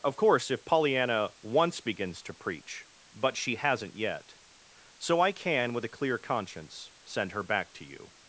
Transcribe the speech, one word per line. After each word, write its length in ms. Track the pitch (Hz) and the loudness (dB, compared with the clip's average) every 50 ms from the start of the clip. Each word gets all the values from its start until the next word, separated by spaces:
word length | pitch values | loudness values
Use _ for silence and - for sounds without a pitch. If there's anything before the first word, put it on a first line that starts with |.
| - | 0
Of 120 | 143 135 | -2 2
course, 340 | - 214 220 175 127 - - | 6 6 6 6 6 4 0
if 160 | 131 - - | -4 -4 0
Pollyanna 680 | - 170 160 156 143 135 131 127 123 117 107 107 95 - - | 2 4 4 4 4 4 2 2 4 4 2 2 0 -4 -12
once 400 | - 107 117 151 165 175 170 - | -10 0 4 4 4 4 0 -4
begins 400 | - 117 101 - 98 92 82 - - | -4 -4 -2 -2 -4 -4 -4 -8 -12
to 100 | - - | -14 -14
preach 520 | - - 107 90 71 - - - - - - - - - - - | -6 -6 -6 -6 -6 -10 -14 -14 -14 -16 -18 -20 -20 -20 -20 -6
but 220 | 107 117 135 123 | -2 -2 -2 -2
she 200 | - - 131 117 | -2 -4 -4 -4
hasn't 400 | 107 - 143 131 110 107 90 78 | 0 2 0 0 0 -2 -10 -6
yet; 400 | 98 110 101 82 73 - - - - - - - - - - - - - - - | -4 -4 -4 -4 -6 -10 -16 -20 -20 -20 -20 -20 -20 -20 -20 -20 -20 -20 -20 -16
so 220 | - - - 170 170 | -10 -2 0 2 4
I 120 | 180 196 | 4 2
can, 420 | 190 - - 180 156 131 120 120 120 | 0 -2 -2 0 0 2 0 0 -2
with 100 | 120 117 | -4 -4
a 60 | 110 | -6
clear 280 | - - 143 131 123 | -6 -4 -2 -2 -2
conscience, 760 | 110 - - 135 117 98 - - 82 80 73 - - - - - - - | -2 -2 -2 -2 -2 -2 -4 -10 -14 -14 -14 -14 -16 -16 -16 -20 -20 -18
send 280 | - - 117 101 92 | -6 -4 -2 -2 -2
her 120 | 92 104 98 | -4 -6 -2
back 300 | 87 107 98 90 - - | 0 0 0 0 -4 -10
to 100 | - 78 | -18 -16
you." 280 | 69 69 - - - - - - | -16 -16 -18 -18 -20 -20 -20 -20